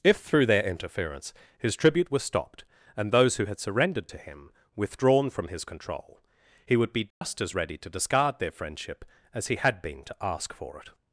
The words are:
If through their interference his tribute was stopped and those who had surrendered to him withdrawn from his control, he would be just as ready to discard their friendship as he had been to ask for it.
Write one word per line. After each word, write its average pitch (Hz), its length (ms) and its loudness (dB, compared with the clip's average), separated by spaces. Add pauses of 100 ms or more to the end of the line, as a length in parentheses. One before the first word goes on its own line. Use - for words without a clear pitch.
If 208 140 6
through 147 300 4
their 104 160 6
interference 85 680 -6 (240)
his 113 180 -2
tribute 160 360 4
was 107 120 0
stopped - 400 -6 (340)
and 104 140 -2
those 123 260 6
who 113 80 2
had 101 140 -8
surrendered 123 500 -2
to - 80 -16
him 73 340 -18 (240)
withdrawn 131 540 4
from 87 200 -6
his 87 160 -10
control, - 560 -12 (460)
he 123 100 2
would 117 160 2
be 113 120 -2
just - 360 -10
as 95 160 -4
ready 80 240 -4
to - 120 -14
discard 135 500 0
their 82 120 -4
friendship - 520 -12 (300)
as 110 140 -6
he 120 80 -2
had 110 260 0
been 71 220 -10
to - 160 -14
ask 87 340 -6
for - 260 -14
it. - 100 -20 (240)